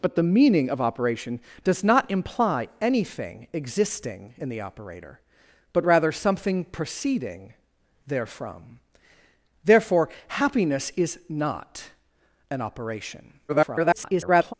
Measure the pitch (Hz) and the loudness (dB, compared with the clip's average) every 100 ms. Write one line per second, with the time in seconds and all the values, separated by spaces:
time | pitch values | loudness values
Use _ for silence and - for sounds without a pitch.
0 | 180 - 170 202 285 180 131 131 120 - | 0 0 4 6 6 6 2 0 -2 0
1 | 120 113 - 120 - - - 175 202 247 | -2 -2 -6 -10 -12 -4 -2 2 4 4
2 | - 190 - - 226 135 113 _ 226 262 | 2 -4 -2 0 0 0 -4 _ 0 0
3 | 180 - 95 101 120 165 131 190 202 - | -2 -6 -10 -10 -10 -8 -6 -2 -2 -2
4 | 127 95 101 - 143 113 98 - 104 87 | -10 -12 -16 -10 -8 -6 -8 -12 -14 -14
5 | 76 - _ _ _ _ _ 180 170 170 | -16 -20 _ _ _ _ _ -2 4 4
6 | 160 156 208 196 202 185 175 - 151 - | 4 0 -2 0 -2 -4 -4 -8 -8 -6
7 | 285 254 117 87 101 - _ _ _ _ | -4 -4 -6 -12 -18 -20 _ _ _ _
8 | - 135 110 - 113 87 117 117 _ _ | -6 -4 -4 -8 -12 -12 -20 -20 _ _
9 | _ _ _ _ _ _ 160 220 214 175 | _ _ _ _ _ _ 6 6 6 2
10 | 156 - - - 285 262 170 135 - - | 2 -4 -10 -2 0 2 0 0 -4 -2
11 | 165 - - 151 147 92 - - - _ | -2 -4 -8 -4 -4 -6 -12 -20 -20 _
12 | _ _ _ _ _ 135 110 - 113 110 | _ _ _ _ _ -6 -6 -8 -8 -8
13 | - - - _ - 147 - - 165 - | -10 -16 -20 _ -2 2 2 2 0 0
14 | - 180 170 175 - | 0 -2 4 2 4